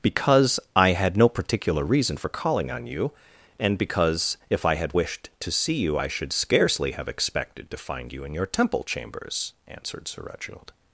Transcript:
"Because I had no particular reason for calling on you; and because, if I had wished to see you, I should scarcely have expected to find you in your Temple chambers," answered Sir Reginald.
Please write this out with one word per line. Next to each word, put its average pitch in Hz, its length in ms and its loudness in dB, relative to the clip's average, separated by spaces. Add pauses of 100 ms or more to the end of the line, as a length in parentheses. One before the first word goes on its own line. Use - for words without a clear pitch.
"Because - 580 4 (160)
I 92 180 8
had 92 220 0
no 117 140 8
particular 87 540 0
reason 131 340 0
for - 120 -6
calling 107 420 -2
on 123 160 -8
you; 123 240 -2 (480)
and 101 180 2
because, 82 600 0 (120)
if - 160 0
I 80 80 6
had 80 220 -4
wished - 360 -2 (120)
to 90 100 -4
see - 220 -2
you, 78 240 0
I 71 120 -2
should - 260 -6
scarcely - 580 2
have 69 180 -8
expected - 640 -6
to - 60 -8
find 64 340 -10
you 67 140 -10
in 71 80 -8
your 87 120 -2
Temple - 380 0
chambers," - 680 -8 (140)
answered - 420 -12
Sir - 200 -14
Reginald. - 440 -14 (220)